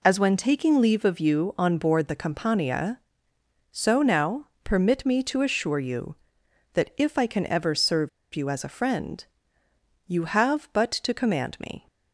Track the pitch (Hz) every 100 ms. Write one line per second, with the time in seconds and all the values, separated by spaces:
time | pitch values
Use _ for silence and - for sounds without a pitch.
0 | 185 190 196 196 247 294 320 294 226 214
1 | 208 170 156 151 180 - 180 165 160 160
2 | 156 151 165 147 226 220 139 131 170 254
3 | _ _ _ _ _ _ _ - - 247
4 | 285 160 151 254 - _ - 190 190 269
5 | 269 254 254 262 277 - 165 147 127 120
6 | - - _ _ _ _ _ - - -
7 | 294 - 233 208 - 170 170 151 - 165
8 | 151 _ _ 160 139 139 143 - 254 220
9 | 73 - - _ _ _ _ _ _ _
10 | - 175 165 208 247 294 - 208 233 -
11 | - 240 233 156 123 - - - _ _
12 | _